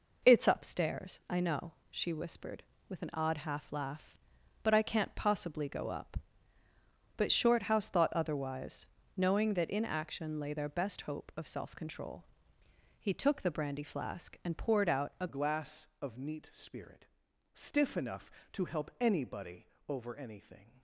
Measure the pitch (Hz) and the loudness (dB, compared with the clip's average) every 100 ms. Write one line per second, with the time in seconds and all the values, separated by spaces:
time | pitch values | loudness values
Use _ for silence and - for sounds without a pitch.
0 | _ _ 247 247 - - - - 156 160 | _ _ 10 10 8 2 0 0 0 -2
1 | - - - 175 175 147 160 _ _ - | -8 -12 -2 0 2 0 -4 _ _ -6
2 | - 156 165 - - - - _ _ 160 | -4 -4 -6 -6 -10 -12 -14 _ _ -8
3 | 165 - 160 160 151 147 - 147 139 147 | -6 0 0 0 -2 -4 -4 -4 -4 -6
4 | - - _ - - _ 220 214 214 220 | -14 -20 _ -20 -20 _ 4 4 4 0
5 | - - 208 208 165 151 143 147 127 85 | 0 0 0 2 -2 -4 -4 -2 -4 -4
6 | - - - _ _ _ _ _ _ _ | -6 -8 -10 _ _ _ _ _ _ _
7 | _ - 208 - 233 233 202 220 208 180 | _ -4 2 4 4 4 2 2 2 4
8 | 160 170 156 147 135 131 - - - _ | 4 2 0 -2 -2 -6 -8 -10 -14 _
9 | _ - 185 202 220 185 170 208 226 156 | _ 0 2 4 2 2 0 0 0 -2
10 | 156 - 156 151 147 151 147 170 196 - | -4 -6 -4 -2 -2 -2 -2 -2 -2 -2
11 | - 147 - - 160 - - - 156 - | -6 -8 -8 -8 -4 -4 -6 -8 -8 -6
12 | - 67 - - _ _ - - _ _ | -8 -10 -14 -20 _ _ -20 -20 _ _
13 | - - 277 285 180 156 147 143 147 143 | -4 2 2 4 0 0 -2 -4 -6 -4
14 | 113 165 - - 175 165 - 214 190 135 | -4 -4 -8 -8 -6 -4 2 4 4 2
15 | 143 _ 175 135 147 156 139 - - _ | 0 _ -6 0 0 0 -4 -12 -16 _
16 | 135 113 139 156 - - - 117 90 - | -8 -6 -6 -6 -10 -18 -12 -10 -12 -18
17 | - _ _ _ _ - - 285 294 180 | -20 _ _ _ _ -14 0 2 2 0
18 | 123 98 - - - - 170 165 147 _ | -2 -6 -10 -20 -10 -6 -2 -2 -4 _
19 | 240 185 117 107 92 90 _ _ - 135 | 2 2 0 -6 -8 -12 _ _ -6 -6
20 | 117 120 123 104 - 98 107 127 | -6 -8 -10 -12 -16 -20 -20 -20